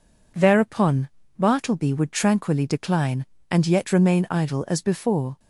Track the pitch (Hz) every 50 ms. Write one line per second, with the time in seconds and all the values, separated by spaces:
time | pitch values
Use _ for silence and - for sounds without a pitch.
0 | _ _ _ _ _ _ _ 170 180 190 202 214 220 _ - - 202 160 139 135
1 | 135 - _ - - _ _ - 185 208 254 269 - - 220 160 156 139 139 147
2 | 156 147 - - - 208 208 202 - - 151 143 143 143 160 147 - - 180 165
3 | 147 135 127 131 135 _ - - - _ 175 175 156 165 175 190 - - 196 180
4 | 180 180 180 180 180 - - 170 160 147 139 135 - - 180 160 _ 202 180 -
5 | - 240 208 156 131 127 139 _ _